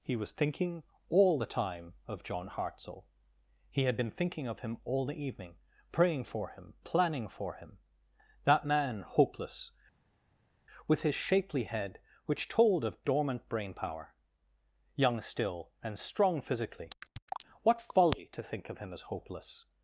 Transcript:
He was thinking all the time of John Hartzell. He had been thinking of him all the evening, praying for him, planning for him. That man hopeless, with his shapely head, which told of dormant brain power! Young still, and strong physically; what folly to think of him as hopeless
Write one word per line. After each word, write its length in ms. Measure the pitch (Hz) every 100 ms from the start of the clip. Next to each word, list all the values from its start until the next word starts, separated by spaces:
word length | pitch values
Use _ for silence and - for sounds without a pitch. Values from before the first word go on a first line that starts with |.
He 120 | -
was 160 | 117 104
thinking 520 | - 147 - 180 170 - _ _
all 300 | 175 190 151
the 80 | 110
time 500 | - 101 87 85 - -
of 160 | 101
John 240 | - 92 92
Hartzell. 600 | - 90 - - 90 _ _ _ _ _ _ _
He 140 | -
had 160 | 131 117
been 140 | 117
thinking 360 | - 180 160 127
of 140 | 113
him 160 | 113 117
all 220 | - 135 131
the 120 | 147
evening, 380 | 143 - 90 85 _ _ _
praying 340 | - 175 147
for 260 | 117 110 98
him, 240 | - 92 -
planning 440 | - 170 175 147 107
for 260 | - 92
him. 240 | - - - _ _ _ _ _ _
That 220 | - 147 147
man 340 | 147 139 107
hopeless, 720 | - - 139 - - - - _ _ _ _ _ _ _ _ _ _ -
with 180 | - 156
his 120 | 160
shapely 480 | - - 196 190 139
head, 380 | 107 110 101 - _ _
which 240 | - 147 -
told 340 | - 226 180
of 180 | 117 -
dormant 420 | - 160 143 123 _
brain 260 | 110 101
power! 440 | 90 90 80 80 _ _ _ _ _ _ _ _
Young 260 | - 131 117
still, 500 | - - 104 87 - _
and 160 | 113 104
strong 440 | - - 196 160
physically; 480 | - 117 113 - 82 - - _ _ - - -
what 200 | 220 233
folly 440 | - 196 175 117 -
to 100 | -
think 260 | - 107 -
of 100 | 107
him 120 | 98
as 120 | 90
hopeless 640 | - 92 - 87 - - - _